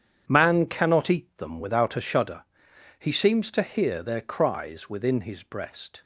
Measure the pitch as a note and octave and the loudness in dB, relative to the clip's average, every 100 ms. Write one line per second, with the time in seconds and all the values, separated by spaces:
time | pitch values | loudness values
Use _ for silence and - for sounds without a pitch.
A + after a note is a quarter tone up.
0 | _ _ - C#3 E3+ E3+ E3 - E3 E3 | _ _ 2 4 6 4 0 0 4 4
1 | - F3 - _ - B2 G2+ A2+ A#2 A#2+ | 4 -2 -2 _ -12 -8 -2 0 0 -2
2 | - C#3 A2 E2 _ _ _ - - _ | -2 -2 -2 -8 _ _ _ -20 -20 _
3 | D#3 - G3+ A3+ G#3 - F#3+ - D3 E2+ | -4 2 2 2 0 -4 -2 -2 -2 -2
4 | F#2 A#2 - - D3+ E2 D#2 D#2+ - G2+ | -4 -6 -6 0 0 0 -10 -14 -10 -4
5 | B2 B2+ F#2+ G2 - G#2 E2 - - - | 0 0 -4 -12 -12 -10 -10 -12 -20 -20